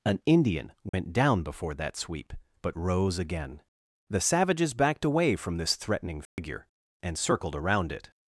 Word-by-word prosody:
An 100 -3 +1
Indian 150 - +4
went 95 -4 -5
down 125 - +4
before 75 +1 -7
that 75 +1 -5
sweep, - - -7 0.3
but - - -5
rose 90 +1 0
again. 80 -6 -6 0.5
The - - 0
savages 170 -3 +3
backed 140 +4 +2
away 160 +2 +4
from 85 -3 -5
this 80 -1 +2
threatening 80 -4 -4
figure, - - -11 0.4
and 85 -3 -4
circled 75 - 0
around 90 +1 +1
it. - - -11
90 Hz, 160 wpm, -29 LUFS, -, 0.5 s, Indian